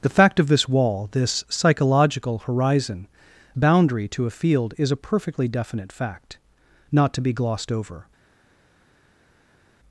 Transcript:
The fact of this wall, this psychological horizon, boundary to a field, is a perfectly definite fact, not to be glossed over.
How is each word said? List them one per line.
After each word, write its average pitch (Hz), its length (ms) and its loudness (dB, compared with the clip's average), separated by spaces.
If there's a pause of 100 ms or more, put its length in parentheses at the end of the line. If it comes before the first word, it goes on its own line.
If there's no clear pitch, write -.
The 139 80 -2
fact 190 300 4
of 156 80 0
this 143 200 2
wall, 113 440 0
this 127 360 -4
psychological 139 920 0
horizon, 127 680 -2 (460)
boundary 131 560 4
to 123 160 -4
a 117 40 -4
field, 131 460 -2
is 143 160 -2
a 143 40 0
perfectly 156 520 -4
definite 110 440 -6
fact, - 460 -10 (540)
not 143 220 2
to 131 80 -4
be 127 100 -2
glossed 117 400 -4
over. 104 340 -8 (1800)